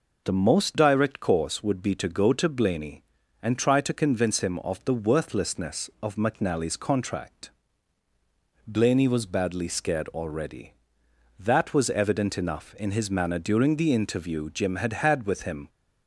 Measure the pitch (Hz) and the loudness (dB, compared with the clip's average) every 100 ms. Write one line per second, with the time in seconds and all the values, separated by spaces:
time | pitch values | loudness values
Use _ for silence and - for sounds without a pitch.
0 | _ _ - 95 98 180 - - 151 135 | _ _ -2 2 4 4 2 4 4 6
1 | 139 - - 90 73 - 107 92 101 95 | 2 0 2 2 2 -2 -2 0 -2 -2
2 | 92 87 104 131 170 127 104 82 76 69 | -2 2 2 4 0 0 0 0 -8 -14
3 | _ _ _ _ 113 123 - 139 139 - | _ _ _ _ -4 0 2 2 0 -2
4 | 147 113 113 - 98 87 - 95 - 123 | 0 2 0 0 -2 -4 -6 -4 -2 0
5 | 104 147 - 107 85 - 80 - - _ | 2 2 2 -4 -4 -4 -8 -8 -12 _
6 | 107 101 110 - 98 82 82 - - 135 | -8 -2 -4 -2 -2 -2 -4 -6 -2 -2
7 | - - - _ - _ _ _ _ _ | -2 -8 -10 _ -20 _ _ _ _ _
8 | _ _ _ _ _ _ - 107 120 127 | _ _ _ _ _ _ -4 2 4 6
9 | 135 123 98 95 90 92 87 - - 82 | 4 2 -2 -2 -2 -4 -6 -4 -2 -2
10 | 76 80 82 76 76 62 - _ _ _ | -4 -8 -6 -6 -8 -10 -18 _ _ _
11 | _ _ _ _ 95 143 - 151 120 101 | _ _ _ _ 2 2 4 0 2 2
12 | 104 98 101 98 87 76 - - 104 104 | 2 2 0 0 -4 -4 -10 -8 -4 -2
13 | 101 95 87 87 85 107 139 151 165 117 | -2 0 0 -2 0 2 2 2 2 0
14 | 101 95 85 80 78 - 98 90 113 107 | 0 -4 -4 -6 -6 -4 -4 -2 -4 0
15 | 151 147 101 92 - 73 71 _ _ _ | 0 0 -2 -4 -4 -8 -12 _ _ _